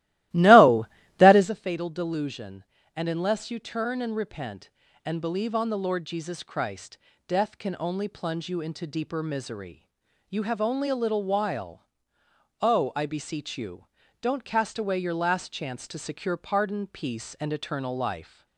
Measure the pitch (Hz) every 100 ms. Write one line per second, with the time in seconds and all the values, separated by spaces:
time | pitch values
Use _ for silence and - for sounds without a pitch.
0 | _ _ _ 170 180 233 143 113 110 -
1 | _ - 185 202 185 202 190 170 175 160
2 | 170 160 143 123 101 95 _ _ _ -
3 | 165 165 185 214 - 233 - 226 233 254
4 | 240 214 208 - 123 101 - _ _ _
5 | 151 170 165 185 226 220 226 208 185 180
6 | 156 170 160 170 - 156 117 98 - -
7 | _ _ - 180 214 - 202 180 170 185
8 | 208 - 170 165 165 180 160 151 156 160
9 | 151 160 156 139 120 107 92 80 _ _
10 | _ _ _ 196 208 214 214 269 277 262
11 | 226 214 190 202 208 127 90 82 _ _
12 | _ _ _ _ _ _ 220 220 131 147
13 | 151 151 - 151 - - 104 90 _ _
14 | _ _ 240 269 - 226 220 - 202 185
15 | 180 170 175 180 - - 143 123 - 160
16 | - 151 190 170 - 202 208 208 196 -
17 | - 113 - - 151 147 - 143 131 127
18 | 120 87 85 - _